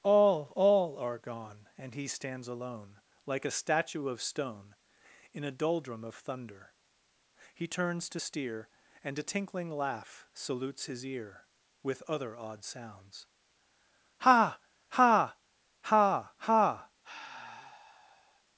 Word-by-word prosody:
All, 200 -6 +6
all 190 -6 +5
are 120 -1 -5
gone 110 -3 -13
And 130 -1 -13
he 140 -1 -7
stands 130 -2 -6
alone, 120 -5 -10 0.2
Like 135 -1 -3
a - - -1
statue 160 -2 0
of 125 -4 -5
stone, 105 -9 -5 0.6
In - - -9
a 145 - -4
doldrum 140 -5 -2
of 115 -1 -11
thunder. 120 -8 -11 0.8
He 170 - -6
turns 175 +1 -2
to 170 - -7
steer, 120 -9 -5 0.3
And 140 0 -6
a - - -2
tinkling 185 -3 -4
laugh 140 -2 -6
salutes 135 +1 -5
his 130 -2 -8
ear 120 -7 -10 0.4
With 135 -1 -4
other 135 -8 -4
odd 110 -3 -12
sounds 105 -6 -13 0.9
"Ha! 250 -3 +8 0.3
ha! 245 -4 +6 0.5
ha! 210 -2 +4
ha! 220 -2 +3
135 Hz, 120 wpm, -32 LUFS, 115-170 Hz, 0.9 s, Ha